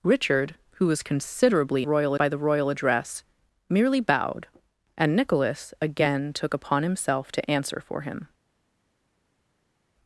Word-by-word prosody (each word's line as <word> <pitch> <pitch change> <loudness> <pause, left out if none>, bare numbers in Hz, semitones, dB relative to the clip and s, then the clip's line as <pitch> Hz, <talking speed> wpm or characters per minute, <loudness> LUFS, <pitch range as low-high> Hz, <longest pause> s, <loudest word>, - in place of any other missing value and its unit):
Richard, 160 - +2 0.2
who 185 - +2
was 155 -2 0
considerably 145 - +1
royal 145 0 +1
by 145 0 +3
the 145 0 -3
royal 145 -1 +1
address, 130 -4 -1 0.4
merely 250 +9 +3
bowed, 235 - 0 0.5
and 160 -1 +2
Nicholas 165 - 0
again 145 -2 0
took 155 0 -4
upon 145 +1 0
himself 135 -7 -2
to - - -4
answer 140 -1 -1
for - - -8
him. - - -10
145 Hz, 125 wpm, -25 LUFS, 140-165 Hz, 0.5 s, by